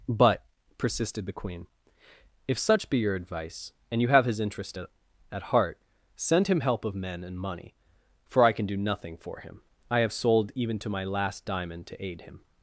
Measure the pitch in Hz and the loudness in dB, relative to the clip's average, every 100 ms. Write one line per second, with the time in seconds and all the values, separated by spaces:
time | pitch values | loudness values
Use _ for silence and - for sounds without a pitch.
0 | - 110 120 95 _ _ _ - 123 - | -4 6 6 6 _ _ _ -4 -2 -2
1 | 110 - 95 - 95 87 87 _ _ _ | -4 -4 -8 -8 -8 -10 -14 _ _ _
2 | - - _ _ - 131 - 214 - 131 | -20 -20 _ _ -4 -2 2 2 2 0
3 | 107 95 90 85 82 - - _ _ 117 | 2 -2 -4 -6 -6 -10 -16 _ _ 0
4 | 120 139 123 107 104 - 98 92 87 _ | 6 6 6 0 -2 -4 -10 -10 -14 _
5 | _ _ - 98 - 120 87 - _ _ | _ _ -10 -10 2 2 2 -4 _ _
6 | _ - - 165 196 180 127 117 110 98 | _ -12 2 2 4 2 2 0 -2 -4
7 | 92 87 90 92 95 87 - _ _ _ | -6 -8 -8 -6 -6 -6 -12 _ _ _
8 | _ _ _ 131 117 110 101 98 101 101 | _ _ _ 6 6 6 -2 -2 -2 -4
9 | 87 82 - 90 90 87 _ _ _ 120 | -8 -12 -12 -12 -14 -18 _ _ _ 0
10 | 113 - 120 113 104 131 117 110 110 98 | 0 0 4 4 2 -4 -4 -4 -4 -4
11 | 95 98 98 - - 95 87 85 - - | -4 -2 -2 -4 -6 -6 -6 -10 -12 -10
12 | 98 85 - - _ _ | -10 -10 -14 -20 _ _